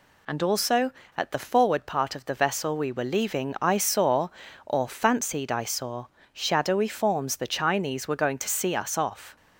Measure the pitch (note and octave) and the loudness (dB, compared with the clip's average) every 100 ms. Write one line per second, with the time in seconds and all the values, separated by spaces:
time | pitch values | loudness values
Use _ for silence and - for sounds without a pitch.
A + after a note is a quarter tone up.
0 | _ _ - D3 F3 G#3 - A#3+ C4 - | _ _ -8 0 2 2 2 2 2 -4
1 | - - - C3 - B3 A#3+ D3 - D3 | -12 -6 -4 -6 2 4 4 2 0 -2
2 | C#3 C#3+ - C3 C#3 - D#3+ D3+ C#3 B2 | -2 -4 -8 0 0 2 -2 -2 -2 -2
3 | B2 F#3 A3+ C#3 C3+ C#3 E3+ G3+ - - | 0 0 0 -2 -4 0 2 2 2 2
4 | E3 B2+ F3 - - - - C#3 B2 - | 4 4 0 -8 -20 -18 -2 -2 -2 2
5 | A3 B3 - D3 C3+ A#2 A2+ - B2 A#2+ | 2 2 -2 -4 -2 -2 -2 -6 -6 -8
6 | B2 _ - - - D#3+ D3 F#3+ G#3+ - | -10 _ -20 -6 0 2 2 2 0 0
7 | G#3+ E3 C3+ - C3+ - D#3 G3 D#3+ C3 | 0 0 -2 -4 -4 0 0 0 -2 -4
8 | - D3 D3 C#3 - - F#3 C#3 - - | -4 0 2 0 -4 -2 0 -2 -2 -2
9 | C#3 - - - _ | -2 -4 -18 -20 _